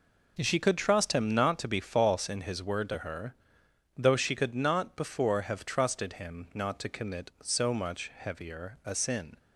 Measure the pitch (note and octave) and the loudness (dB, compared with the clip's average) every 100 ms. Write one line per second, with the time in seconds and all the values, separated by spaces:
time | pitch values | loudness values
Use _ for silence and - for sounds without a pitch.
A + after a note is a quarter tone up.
0 | _ _ _ - - E3+ G3+ F3 - G#3 | _ _ _ -4 0 4 4 4 4 4
1 | - C#3+ G#2+ A2+ C#3 E3+ A#2+ G2+ - A#2 | 4 2 4 4 4 2 -2 -2 2 4
2 | A2+ F2+ - G2 G2 F#2 F#2+ G2+ G#2+ D2 | 4 4 -2 -6 -6 -6 -2 -2 -2 -6
3 | - D#2+ A#2 - _ _ _ _ _ - | -6 -8 -10 -12 _ _ _ _ _ 4
4 | C3 C3 - C3 C3 A#2+ C#3+ F3 F#3 - | 4 4 0 0 -2 2 2 2 -2 -8
5 | D3+ - B2 G2+ G2 G2+ - - B2+ - | -8 0 2 2 0 -6 -4 0 0 0
6 | F#2+ - F2 E2+ E2+ G#2 G2+ - G2+ - | -8 -8 -10 -10 -10 -4 -4 -4 -8 -6
7 | G#2+ F2+ - _ - - B2 A#2+ F2 F2+ | -6 -6 -10 _ -6 0 0 0 -2 -6
8 | - - G#2 E2+ E2 D#2+ F#2 - - G2 | -10 -8 -8 -8 -10 -10 -10 -10 -8 -4
9 | - A#2+ D#2 - _ | -2 -4 -6 -16 _